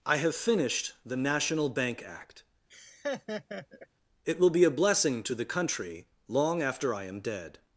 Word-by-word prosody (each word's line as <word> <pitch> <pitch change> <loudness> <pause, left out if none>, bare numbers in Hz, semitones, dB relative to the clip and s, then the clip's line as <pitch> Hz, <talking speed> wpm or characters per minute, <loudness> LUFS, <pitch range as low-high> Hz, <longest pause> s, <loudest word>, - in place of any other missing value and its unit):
I 150 - +3
have 165 +1 +1
finished 230 -2 +1
the 125 +2 -6
National 145 +3 +1
Bank 125 -2 -2
Act. - - -16 1.8
It 165 +1 -2
will 180 0 +7
be 175 +2 +7
a 165 - +5
blessing 155 - +3
to 125 - -2
the 120 -1 -4
country 90 - -3 0.2
long 150 +8 +1
after 130 -3 -1
I 100 -2 -7
am 95 +2 -10
dead." - - -7
145 Hz, 155 wpm, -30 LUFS, 120-165 Hz, 1.8 s, will